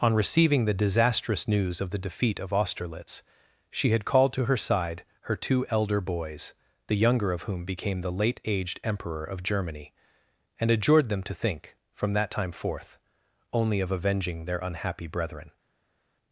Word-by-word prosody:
On 115 -2 +4
receiving 145 +4 +5
the 105 - +2
disastrous 105 0 +3
news 95 -5 +1
of 95 -2 -4
the 100 - -3
defeat 100 +4 -2
of 95 - -7
Austerlitz, 90 -4 0 0.5
she - - +1
had 115 -1 +2
called 130 +1 +4
to 130 - 0
her 135 +1 +2
side 85 -5 +1 0.2
her - - -2
two 130 -1 +1
elder 105 -2 +1
boys, 85 -5 -3 0.3
the 105 - +1
younger 115 -2 +3
of 90 -2 -4
whom 90 -5 -5
became 95 0 -3
the 90 0 -3
late 105 +6 0
aged 95 -4 -2
Emperor 85 -8 -4
of 90 +2 -7
Germany, 85 -7 -3 0.7
and 115 0 +2
adjured 130 +5 +5
them 100 -2 -1
to 95 0 -5
think, 95 -7 -4 0.2
from 105 -1 -2
that 105 -1 +1
time 95 -4 -2
forth, 80 - -6 0.5
only 110 -4 +1
of 95 0 -2
avenging 90 -3 -1
their 90 0 -2
unhappy 85 -2 -5
brethren. 80 0 -6
100 Hz, 170 wpm, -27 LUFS, 90-110 Hz, 0.7 s, receiving